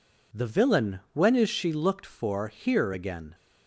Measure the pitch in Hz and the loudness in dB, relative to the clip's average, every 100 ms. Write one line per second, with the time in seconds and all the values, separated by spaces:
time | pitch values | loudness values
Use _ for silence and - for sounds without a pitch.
0 | _ _ _ 107 117 110 269 175 107 95 | _ _ _ -8 -4 2 4 4 2 -4
1 | _ 143 202 254 220 - 175 151 170 190 | _ 2 4 4 2 0 -4 0 -2 -2
2 | - - 110 98 110 - - 240 107 92 | -14 -6 -4 -2 -6 -6 -2 0 0 -2
3 | 95 85 78 - _ _ | -6 -8 -12 -18 _ _